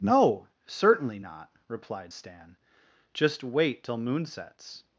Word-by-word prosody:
'No, 250 +7 +4 0.2
certainly 130 - +3
not!' 85 -6 -16 0.2
replied 85 0 -11
Stan. 85 0 -18 0.6
'Just 150 -1 +1
wait 135 +2 0
till 120 - -6
moon 130 +8 -2
sets. 155 +1 -15
125 Hz, 120 wpm, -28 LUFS, 95-155 Hz, 0.6 s, No